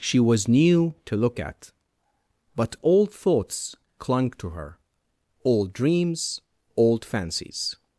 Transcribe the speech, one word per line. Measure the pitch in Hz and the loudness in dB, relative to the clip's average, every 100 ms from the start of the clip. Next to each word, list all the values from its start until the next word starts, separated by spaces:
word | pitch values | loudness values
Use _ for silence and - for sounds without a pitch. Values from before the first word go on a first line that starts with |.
She | - 127 | 0 2
was | 117 117 117 | 2 2 2
new | 123 170 170 165 - | 4 4 4 0 -6
to | - | -8
look | 104 120 - | -2 -2 -4
at, | 76 - - _ _ _ _ _ _ _ _ - | -12 -14 -20 _ _ _ _ _ _ _ _ -6
but | 117 - | -6 -2
old | 156 190 208 | 2 4 2
thoughts | - 196 143 95 - - - _ _ | -2 0 0 -2 -10 -12 -16 _ _
clung | - 127 127 - | -4 -2 -2 -6
to | 90 | -12
her, | 80 76 - _ _ _ _ _ _ | -12 -14 -18 _ _ _ _ _ _
old | 127 113 95 | 0 2 0
dreams, | 98 139 175 175 165 - - _ _ _ - | -2 0 0 0 -4 -8 -10 _ _ _ 2
old | 117 113 | 4 2
fancies. | - 113 85 - - - - - _ | -2 -6 -6 -8 -10 -10 -10 -10 _